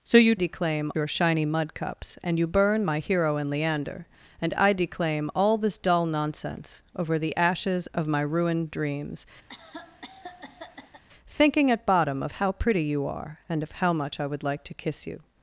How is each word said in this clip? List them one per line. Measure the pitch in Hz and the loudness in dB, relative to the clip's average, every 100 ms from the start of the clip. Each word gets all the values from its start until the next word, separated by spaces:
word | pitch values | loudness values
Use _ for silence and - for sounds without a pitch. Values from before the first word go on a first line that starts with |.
So | - 233 | 8 8
you | 226 | 8
declaim | 214 175 - 165 151 151 | 4 0 -2 -2 0 -2
your | - 151 | -2 -2
shiny | - 170 160 | 2 2 2
mud | 151 160 156 | 2 0 -2
cups, | - 165 - - - | -4 -6 -6 -12 -8
and | 175 165 | -2 0
you | 165 | 2
burn | 190 202 214 | 4 4 2
my | 196 151 | 0 -2
'Hero | - 185 156 147 | 0 2 2 0
and | 143 | -2
Leander': | 147 160 151 139 - 165 _ - - | 0 0 -2 -4 -10 -16 _ -20 -6
and | 165 | -4
I | - 202 | 2 2
declaim | 190 175 - 165 151 151 - | 4 -2 0 -2 0 -2 2
all | 202 220 | 2 2
this | 214 - | 0 0
dull | 190 175 | 2 2
nonsense, | 170 151 151 - 147 143 151 - _ - | 2 0 -2 -4 -8 -8 -12 -16 _ -8
over | 160 160 | -2 0
the | 156 - | 0 2
ashes | 175 180 196 180 170 | 0 2 -2 -2 -2
of | - 156 | -4 0
my | 147 | 0
ruined | 147 165 170 165 160 | 0 0 0 0 -2
dreams, | 156 147 143 147 165 - - - - - - 349 - - 381 359 - 302 - 330 - - - _ - - | -4 -4 -4 -8 -10 -14 -20 -20 -20 -18 -18 -18 -18 -18 -16 -18 -16 -20 -16 -18 -18 -20 -20 _ -20 -18
thinking | - 294 302 277 | 2 4 4 2
at | 226 - | 2 4
bottom | 185 151 135 | 4 2 -2
of | 143 | -6
how | - 196 | -2 -2
pretty | - 226 196 | 0 0 2
you | 151 147 139 | 0 -2 -2
are, | - 151 156 - | -6 -10 -14 -6
and | 160 | -4
of | 151 | -4
how | - 180 | -2 0
much | 165 139 - | 0 -4 -4
I | 143 | -6
would | 143 | -4
like | 143 143 | -4 -6
to | - | -8
kiss | - 160 147 - | -8 -6 -6 -10
you. | 160 - _ | -12 -14 _